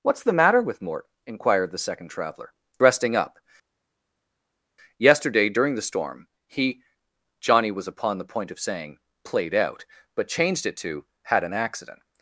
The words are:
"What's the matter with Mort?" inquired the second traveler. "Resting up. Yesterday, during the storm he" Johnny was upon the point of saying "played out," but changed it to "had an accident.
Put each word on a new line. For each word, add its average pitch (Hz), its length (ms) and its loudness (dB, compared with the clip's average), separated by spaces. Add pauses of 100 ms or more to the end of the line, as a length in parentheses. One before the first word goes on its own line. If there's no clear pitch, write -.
"What's - 200 0
the 226 100 2
matter 185 300 6
with 135 180 -6
Mort?" 82 240 -6 (220)
inquired 98 440 0
the 87 60 -10
second 87 300 -8
traveler. - 480 -10 (240)
"Resting 123 360 4
up. 87 240 -2 (1600)
Yesterday, 113 500 4
during 123 260 0
the 98 60 -4
storm 73 460 -8 (200)
he" 131 360 -4 (580)
Johnny 113 300 2
was 95 180 -8
upon 98 300 -4
the 90 100 -10
point 98 220 -8
of - 100 -14
saying 82 380 -8 (260)
"played 90 300 -2
out," 90 320 -2 (280)
but 110 140 -4
changed 170 380 -2
it 87 100 -4
to 76 300 -8 (160)
"had 95 220 2
an 90 100 -8
accident. - 480 -8 (180)